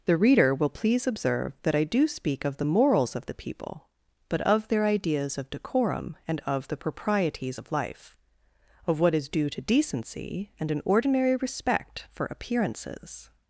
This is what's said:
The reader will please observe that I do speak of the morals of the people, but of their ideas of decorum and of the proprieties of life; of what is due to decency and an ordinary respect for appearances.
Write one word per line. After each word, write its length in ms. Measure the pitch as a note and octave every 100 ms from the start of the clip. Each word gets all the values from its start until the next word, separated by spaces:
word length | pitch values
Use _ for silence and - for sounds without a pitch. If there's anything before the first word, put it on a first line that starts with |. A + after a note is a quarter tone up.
The 120 | - E3
reader 380 | A3 B3+ C3+
will 140 | C3+ D3
please 360 | - G#3+ A#3+
observe 480 | B3+ G#3+ C3 B2 B2+ -
that 120 | E3
I 80 | D3+
do 240 | D#3 B3+ D4+
speak 360 | - D#3 C#3
of 140 | C#3+ C#3
the 80 |
morals 520 | D3 F3+ C#4+ F#3+ B2 A#2+
of 100 | -
the 80 |
people, 540 | - B2 - - - _ _ _ _ _
but 140 | E3
of 260 | - A3 G#3+
their 180 | G#3+ G#3+
ideas 520 | G#3 F3 D3 C#3 -
of 120 | C3+
decorum 680 | C#3 - B3+ A3 B2+ C2+ - -
and 120 | D#3 -
of 220 | C#3 -
the 100 | C#3+
proprieties 840 | D#3+ - - G#3 E3+ - C3 B2+
of 140 | -
life; 460 | D3+ A#2+ - - _ _ _ _ _ _ _ -
of 140 | D#3
what 140 | E3+
is 160 | D#3+ C3+
due 200 | D#3+ D3
to 120 | -
decency 920 | - B3+ - B2 - - - F3 G3+ _
and 100 | D#3
an 120 | D3
ordinary 520 | - G3+ C#4 C4 C4 C4
respect 720 | C4 - - - - - -
for 140 | - -
appearances. 1040 | - - A#3+ F3+ - - - - - - _